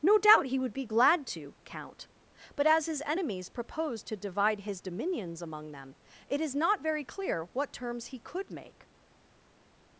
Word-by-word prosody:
"No 410 +6 +8
doubt 420 -7 +8
he 265 +1 0
would 260 -4 -2
be 270 0 -5
glad 250 +7 +5
to, 150 -7 -8
count; - - -11 0.5
but 290 0 +1
as 315 0 +5
his 305 -3 -3
enemies 290 - -2
propose 240 -1 -5
to 215 - -5
divide 205 +1 0
his 200 -2 -6
dominions 180 - -4
among 155 -2 -9
them, 135 -1 -14 0.3
it 285 +2 -1
is 300 -4 -2
not 340 +8 +3
very 310 -1 -1
clear 235 - -4
what 280 +2 -2
terms 240 -1 -6
he 255 -2 -11
could 380 +9 -7
make. - - -14
250 Hz, 175 wpm, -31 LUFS, 195-315 Hz, 0.5 s, No